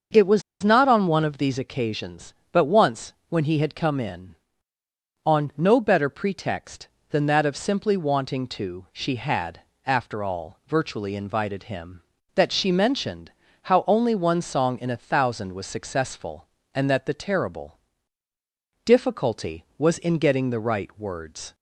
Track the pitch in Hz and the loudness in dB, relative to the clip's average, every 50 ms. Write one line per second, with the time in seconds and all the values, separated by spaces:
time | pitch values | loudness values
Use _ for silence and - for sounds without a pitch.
0 | _ _ - 220 196 170 214 196 - _ _ _ 196 208 220 254 277 277 240 214 | _ _ 6 6 6 6 4 2 2 _ _ _ 4 6 6 6 6 6 6 4
1 | 196 175 156 156 156 151 143 - 147 135 127 135 123 - - 143 120 110 107 - | 4 4 2 2 2 0 0 0 -2 0 0 -2 -6 -6 -4 -2 -2 -2 -2 -6
2 | 101 90 87 85 - - _ _ _ _ - 175 156 135 190 220 196 143 113 - | -8 -10 -12 -16 -20 -20 _ _ _ _ 2 2 2 4 4 4 4 4 2 -6
3 | - - _ _ _ _ 170 170 147 151 160 143 151 147 - - 175 156 143 135 | -16 -18 _ _ _ _ -2 -2 0 0 0 0 0 -2 -4 -2 -2 -2 -2 -2
4 | 117 98 87 85 92 92 85 _ _ _ _ _ _ _ _ _ _ _ _ _ | -6 -6 -10 -12 -16 -20 -20 _ _ _ _ _ _ _ _ _ _ _ _ _
5 | _ _ _ _ _ 156 156 151 147 135 _ 147 160 190 226 269 214 - 196 160 | _ _ _ _ _ 2 2 2 2 -2 _ 0 4 4 4 4 4 2 2 2
6 | 143 139 _ - - 202 190 - - 123 101 87 _ - - - - _ _ _ | 2 -2 _ -4 -4 -4 -4 -4 -4 -4 -4 -4 _ -14 -20 -20 -20 _ _ _
7 | _ _ - 147 147 147 147 151 147 147 135 - - - 202 196 - 220 202 190 | _ _ -2 0 2 2 2 2 2 0 -2 -2 -4 -2 -2 0 0 0 0 0
8 | 156 143 143 139 135 - 143 131 127 123 - - 110 92 87 92 95 _ _ - | 0 0 0 0 -2 -2 -4 -6 -6 -6 -6 -8 -6 -8 -8 -12 -16 _ _ -8
9 | - - 127 113 107 147 127 101 87 82 82 - _ _ _ _ _ 131 135 120 | -4 -4 -4 -4 -2 -2 -2 -2 -2 -6 -10 -16 _ _ _ _ _ 0 0 0
10 | - _ - 107 101 98 92 87 80 78 - _ _ _ 151 160 156 - - 120 | 0 _ -8 -6 -4 -4 -4 -6 -8 -12 -18 _ _ _ -2 -2 -2 -2 -8 -6
11 | 101 98 101 101 101 101 - 110 107 101 101 95 - - 104 87 82 90 92 87 | -6 -6 -6 -6 -6 -4 -2 -2 -2 -4 -6 -10 -10 -10 -10 -10 -10 -14 -18 -20
12 | _ _ _ _ _ _ _ 190 175 - - - - 190 180 180 202 247 277 - | _ _ _ _ _ _ _ 2 2 2 2 -2 0 0 2 2 2 2 0 -2
13 | - 107 87 85 82 - _ _ _ _ _ _ _ - 185 180 - - 202 226 | -6 -8 -10 -10 -16 -20 _ _ _ _ _ _ _ 2 2 2 4 4 2 2
14 | 240 240 226 196 170 170 170 175 165 - - 147 131 127 127 - 120 127 120 - | 2 0 0 0 2 2 2 0 -2 -2 0 0 0 0 0 -2 -4 -6 -6 -6
15 | _ _ 160 147 135 123 113 - 104 95 90 95 95 - - 113 - - - 139 | _ _ 0 2 2 0 -2 -4 -8 -8 -8 -10 -10 -8 -10 -10 -10 -4 -2 -2
16 | 131 - - - - 85 76 76 _ _ _ _ _ _ _ 135 139 139 135 131 | -2 -2 -8 -12 -12 -12 -12 -14 _ _ _ _ _ _ _ -2 0 0 0 0
17 | _ - 139 - - - 196 175 127 95 82 85 71 76 _ _ _ _ _ _ | _ -4 -8 -6 -4 -2 -2 -2 -2 -4 -6 -10 -14 -14 _ _ _ _ _ _
18 | _ _ _ _ _ _ _ _ _ _ _ _ _ _ _ _ _ - 233 254 | _ _ _ _ _ _ _ _ _ _ _ _ _ _ _ _ _ 4 4 6
19 | - 262 226 - 151 120 107 - - 87 80 82 _ _ _ _ 139 165 170 - | 4 -4 -4 -2 -2 -2 -2 -4 -8 -10 -10 -10 _ _ _ _ 0 0 0 0
20 | - 170 170 151 156 147 131 131 131 127 120 113 107 117 110 104 92 - _ 104 | -2 -2 0 2 2 2 2 2 0 -2 -2 -2 -2 -2 -2 -2 -4 -8 _ -10
21 | 104 101 90 85 82 80 _ - - - _ _ | -10 -8 -8 -8 -12 -14 _ -16 -16 -16 _ _